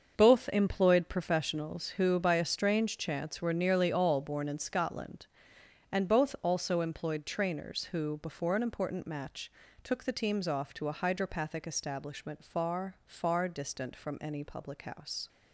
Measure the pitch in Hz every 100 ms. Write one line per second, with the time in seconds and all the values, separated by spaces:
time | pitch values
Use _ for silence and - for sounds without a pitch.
0 | _ - 214 247 - 208 196 - 185 180
1 | 175 185 - 160 - 151 151 170 - -
2 | 185 180 180 170 170 - 202 214 220 -
3 | - 143 151 - 170 165 180 185 180 139
4 | 180 139 147 147 147 147 - 190 165 -
5 | - - - _ - - - _ _ 196
6 | 185 226 277 - 175 180 - 175 165 160
7 | 165 156 - - 196 151 - - - 170
8 | 151 151 160 - 170 202 233 - 185 185
9 | - 151 131 - - - - - - 254
10 | - 247 214 208 170 139 147 - 147 151
11 | 180 185 190 165 156 160 165 - 151 139
12 | 147 147 - 147 - 170 165 175 190 -
13 | _ - 170 170 180 170 143 - 127 -
14 | 151 143 151 147 143 - - 143 - -
15 | 147 - - _ _